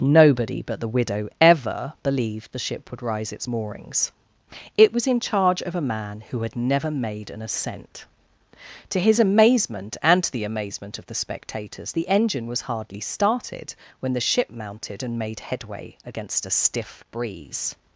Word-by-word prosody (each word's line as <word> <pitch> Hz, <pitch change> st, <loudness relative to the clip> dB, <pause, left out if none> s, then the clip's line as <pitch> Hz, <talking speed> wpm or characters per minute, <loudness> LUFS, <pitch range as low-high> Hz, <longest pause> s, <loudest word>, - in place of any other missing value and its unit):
Nobody 140 Hz, -5 st, +6 dB
but -, -, -5 dB
the 115 Hz, -, -4 dB
widow 110 Hz, -3 st, -1 dB
ever 155 Hz, -4 st, +5 dB
believed 115 Hz, -5 st, -2 dB
the 130 Hz, -, -6 dB
ship -, -, -5 dB
would 125 Hz, -1 st, -11 dB
rise 110 Hz, -2 st, -3 dB
its 105 Hz, -, -7 dB
moorings. 115 Hz, -4 st, -2 dB, 0.6 s
It 215 Hz, +1 st, +9 dB
was 240 Hz, +2 st, 0 dB
in 250 Hz, -1 st, +3 dB
charge 190 Hz, -5 st, +2 dB
of 180 Hz, 0 st, -6 dB
a 175 Hz, -, -1 dB
man 110 Hz, -5 st, -5 dB
who 120 Hz, -3 st, -3 dB
had 115 Hz, -, -5 dB
never 140 Hz, +5 st, 0 dB
made 110 Hz, -8 st, -5 dB
an 110 Hz, -, -11 dB
ascent. 110 Hz, -, -6 dB, 0.9 s
To 190 Hz, -3 st, +1 dB
his 220 Hz, +4 st, +5 dB
amazement 200 Hz, -, +4 dB
and 175 Hz, +4 st, +6 dB
to -, -, +1 dB
the 120 Hz, -5 st, -4 dB
amazement 105 Hz, -1 st, -6 dB
of -, -, -16 dB
the -, -, -11 dB
spectators 105 Hz, -1 st, -6 dB
the 165 Hz, +2 st, -2 dB
engine 195 Hz, -, +2 dB
was 120 Hz, +2 st, -4 dB
hardly 110 Hz, -3 st, -6 dB
started 215 Hz, -, -1 dB, 0.3 s
when 130 Hz, -1 st, -2 dB
the 125 Hz, -, -1 dB
ship 245 Hz, -, +2 dB
mounted 105 Hz, -2 st, -9 dB
and 120 Hz, -2 st, -4 dB
made 110 Hz, -1 st, -5 dB
headway -, -, -9 dB
against -, -, -3 dB
a -, -, -10 dB
stiff -, -, +1 dB
breeze. 100 Hz, -, -5 dB
120 Hz, 170 wpm, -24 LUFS, 110-170 Hz, 0.9 s, It